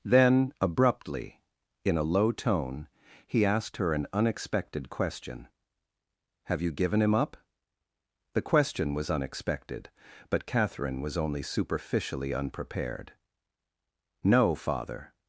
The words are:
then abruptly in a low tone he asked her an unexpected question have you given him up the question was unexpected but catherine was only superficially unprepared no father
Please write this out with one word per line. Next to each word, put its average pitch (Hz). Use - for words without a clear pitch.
then 127
abruptly 82
in 87
a 78
low 95
tone 73
he 107
asked 104
her 87
an 76
unexpected 101
question 62
have 78
you 85
given 90
him 107
up 120
the 110
question 98
was 76
unexpected 69
but -
catherine 69
was 76
only 73
superficially 80
unprepared 65
no 104
father 58